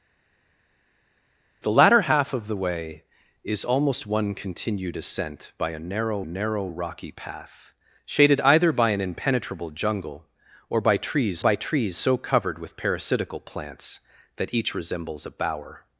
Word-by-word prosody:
The 105 - 0
latter 150 - +9
half 145 -6 +2
of 115 -4 -4
the 105 - -2
way 85 -4 -5 0.4
is 105 -1 -1
almost 135 0 +1
one 105 -1 -1
continued 95 -1 -4
ascent 75 -2 -2
by 80 - -2
a 80 - -8
narrow 105 +5 -3
narrow, 100 +3 -3
rocky 85 -1 -8
path, - - -13 0.3
shaded 145 -1 +6
either 160 +5 +7
by 115 -5 +3
an 100 -1 -1
impenetrable 95 - -2
jungle, 85 -4 -4 0.4
or - - +2
by - - +4
trees 105 - -1
by 105 +3 +4
trees 110 - -1
so 130 +7 +2
covered - - 0
with - - -12
parasitical - - -2
plants, 75 -1 -6 0.4
that - - -4
each 115 -2 0
resembles 85 -3 -5
a - - -9
bower. - - -6
105 Hz, 145 wpm, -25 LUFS, 85-125 Hz, 0.4 s, latter